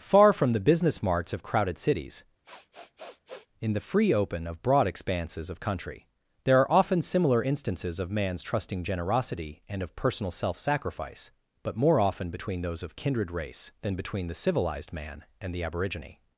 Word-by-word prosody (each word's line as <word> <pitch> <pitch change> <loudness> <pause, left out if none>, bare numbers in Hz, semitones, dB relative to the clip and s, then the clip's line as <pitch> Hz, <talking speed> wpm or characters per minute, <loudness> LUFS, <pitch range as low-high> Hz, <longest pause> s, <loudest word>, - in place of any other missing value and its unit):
Far 205 +1 +9
from 140 -9 +2
the 110 - +1
business 160 - +3
marts 85 -2 0
of - - -6
crowded - - 0
cities, - - 0 1.4
in 110 - -1
the 105 - -1
free 200 - +2
open 85 -5 -1
of 85 0 -10
broad 135 +3 +5
expanses 85 -3 -3
of - - -10
country, - - -6 0.3
there 130 -1 +6
are 135 - +4
often 185 +2 +5
similar 150 -9 +4
instances 95 - -2
of 95 -1 -4
man's 100 -4 -2
trusting 90 -2 -3
generosity 85 -3 -2
and 100 -2 -5
of 80 - -10
personal - - -2
self - - 0
sacrifice, - - -2 0.3
but - - -6
more 155 +3 +5
often 95 -3 0
between 90 -2 -6
those 85 -1 -4
of 85 -3 -10
kindred 115 -10 -2
race 85 -2 -2
than 100 -2 -3
between 95 0 -5
the 85 - -7
civilized - - +1
man 75 -1 -11 0.2
and 90 -2 -7
the 90 -1 -5
aborigine. 85 +3 -5
95 Hz, 170 wpm, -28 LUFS, 85-135 Hz, 1.4 s, Far